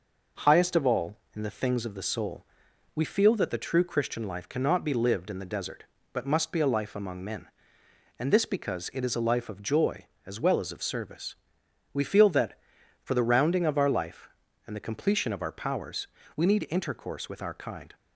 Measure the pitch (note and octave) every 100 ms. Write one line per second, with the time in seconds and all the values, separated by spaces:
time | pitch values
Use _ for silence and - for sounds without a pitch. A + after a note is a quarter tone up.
0 | _ _ _ - - D#3+ F3+ E3 C3+ G#2+
1 | E2+ - _ G#2+ G#2+ - B2+ B2 A2 G2
2 | - - G#2 D#2+ _ _ _ _ _ -
3 | D#3 - G3+ A3+ F3 A2+ - E3+ F3 -
4 | C3 - G#2+ F2+ - B2 C3+ F3 D#3 B2
5 | A#2+ G2+ F#2+ F#2+ F#2 G2+ F2+ - - _
6 | _ B2+ C#3 D#3 - E3 C#3+ A2 G#2 G#2
7 | G2 F#2 G2 G#2+ - _ _ _ _ _
8 | _ _ C3 G#3+ - - - F2+ - C3
9 | B2+ A#2+ A#2 A#2+ - G2 G2+ D3+ C#3+ -
10 | - _ - G2+ D#3+ D3+ F2+ E2+ - A#2+
11 | G2 - - - _ _ _ _ _ C#3+
12 | C#3+ G3+ G#3 D3+ A2+ - _ _ _ _
13 | - B2 A#2 A#2+ D#3 F3+ E3+ D3 C#3+ G#2+
14 | E2 - - _ _ _ - G#2 - A2
15 | - G#3 A#2+ F#2+ E2 - C#3 B2+ D2+ -
16 | - _ - - F3 G#3 - F3+ E3 A#2
17 | F#2 D2+ - G2 F2+ E2+ - F2+ D#2 -
18 | _